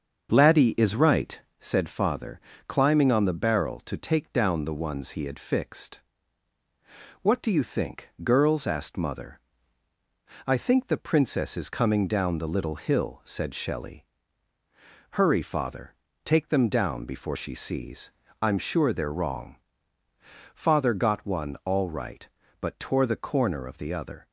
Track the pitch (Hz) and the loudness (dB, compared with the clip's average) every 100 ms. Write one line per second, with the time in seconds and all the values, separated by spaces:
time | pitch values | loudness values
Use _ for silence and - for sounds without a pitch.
0 | _ _ - 120 151 156 123 104 107 110 | _ _ 2 6 8 6 4 4 2 4
1 | 156 92 62 - _ _ - 104 82 - | 4 2 0 -12 _ _ -2 0 0 -2
2 | 95 71 57 - - - - - 139 151 | -2 -2 -8 -14 -20 -20 -4 0 4 4
3 | 135 113 98 85 113 110 71 58 - 95 | 4 4 2 2 2 2 0 -6 -8 -8
4 | - 160 - 127 101 82 76 76 80 71 | -2 -2 0 0 2 0 -2 -4 -4 -4
5 | 69 - 71 69 - 117 71 - - - | -6 -6 -6 -8 -4 -4 -4 -14 -18 -20
6 | _ _ _ _ _ _ _ _ _ - | _ _ _ _ _ _ _ _ _ -20
7 | - - 190 247 - 175 123 - 78 - | -20 -2 0 2 2 0 0 -2 -4 -6
8 | - - 85 127 151 156 101 76 - - | -20 -8 2 4 4 0 -2 -4 -4 -4
9 | 80 64 58 - _ _ _ _ _ _ | -4 -4 -12 -18 _ _ _ _ _ _
10 | _ _ _ - - 131 - 254 - 160 | _ _ _ -12 -2 0 4 2 2 -4
11 | - 160 131 - 78 - 78 - 113 107 | 2 2 2 0 -4 -6 -6 0 2 2
12 | 92 104 90 85 80 95 80 76 - 131 | 2 0 0 -2 -2 -2 -2 -6 -2 0
13 | 60 60 - - 76 - - 64 50 - | 0 -8 -14 -6 -6 -6 -6 -6 -8 -16
14 | _ _ _ _ _ _ _ _ - - | _ _ _ _ _ _ _ _ -20 -20
15 | _ - 190 101 - 78 65 64 62 _ | _ 0 2 2 0 -4 -4 -8 -16 _
16 | _ _ - 160 - 143 117 120 92 62 | _ _ 0 0 2 2 4 2 0 -4
17 | 62 67 - 71 - 64 - 73 60 62 | -8 -8 -6 -6 -6 -8 -6 -6 -8 -14
18 | - _ _ _ 110 98 - 170 143 87 | -18 _ _ _ -2 0 -2 0 0 0
19 | 73 78 80 62 58 - _ _ _ _ | -4 -2 -4 -4 -10 -18 _ _ _ _
20 | _ _ - - - - - 151 127 101 | _ _ -20 -20 -20 -4 2 2 2 2
21 | 113 104 101 87 73 69 - 98 92 78 | 2 0 -2 -2 -2 -6 -2 0 0 -4
22 | 58 55 - _ _ _ 87 - - 135 | -8 -12 -20 _ _ _ -8 -8 -2 0
23 | 127 110 - 139 117 73 64 - 76 85 | 2 -2 -2 0 0 -2 -6 -8 -6 -6
24 | 73 - _ | -6 -14 _